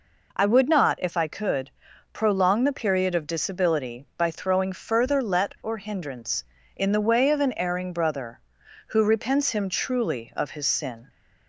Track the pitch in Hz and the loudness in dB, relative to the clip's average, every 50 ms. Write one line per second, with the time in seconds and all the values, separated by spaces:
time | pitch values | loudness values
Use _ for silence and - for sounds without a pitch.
0 | _ _ _ _ _ _ _ - 196 202 220 262 254 269 320 277 190 160 143 - | _ _ _ _ _ _ _ 0 2 4 4 4 4 6 4 4 4 4 2 0
1 | - 175 - 175 160 156 - - 214 202 156 135 131 - _ _ _ - - - | -4 -4 -2 -2 -2 -2 -4 -4 -2 -2 0 -2 -2 -6 _ _ _ -20 -20 -20
2 | _ _ _ - 226 214 202 190 185 180 202 226 247 285 269 - - 208 190 185 | _ _ _ 0 0 2 4 4 4 4 4 4 2 0 0 0 0 0 2 2
3 | 185 185 175 170 151 147 165 156 - - 185 175 185 170 165 147 131 123 120 123 | 2 2 0 -2 -2 -2 -6 -4 -4 -6 -2 0 2 2 2 2 0 -4 -10 -12
4 | 143 _ _ - 170 165 160 - - 190 185 190 190 190 185 - - - 220 226 | -16 _ _ -2 -2 -2 -2 -4 -2 0 0 2 0 -2 -6 -10 -4 -2 0 0
5 | 247 262 285 277 254 208 185 180 196 - - _ - 208 226 208 - 214 208 190 | 2 2 0 0 0 0 0 0 0 -2 -6 _ -6 -6 -6 -6 -6 -8 -6 -6
6 | 160 147 127 123 117 - - - - _ _ _ _ _ _ - 196 196 202 214 | -6 -6 -8 -8 -8 -8 -8 -8 -8 _ _ _ _ _ _ -2 0 0 2 2
7 | 208 220 233 240 262 285 302 285 285 262 - - 180 180 175 180 185 185 170 175 | 2 2 4 4 4 2 2 2 2 0 0 -2 -2 -2 -2 -4 -4 -4 -2 0
8 | 165 160 143 143 123 117 120 - _ _ _ _ _ - - - _ _ - 220 | 0 0 0 -2 -6 -8 -10 -16 _ _ _ _ _ -20 -20 -20 _ _ 0 2
9 | 214 208 220 214 - 233 269 285 277 - - 214 202 190 - - - - 254 247 | 4 4 2 0 0 0 0 0 0 0 -2 -2 -2 -2 -4 -6 -4 -2 -2 0
10 | 233 175 139 120 113 120 - 147 147 139 - 151 139 - - - 156 131 117 113 | 0 0 -2 -4 -6 -8 -4 -4 -4 -4 -4 -6 -4 -2 -2 -2 -4 -6 -6 -8
11 | 120 - _ _ _ _ _ _ _ | -14 -20 _ _ _ _ _ _ _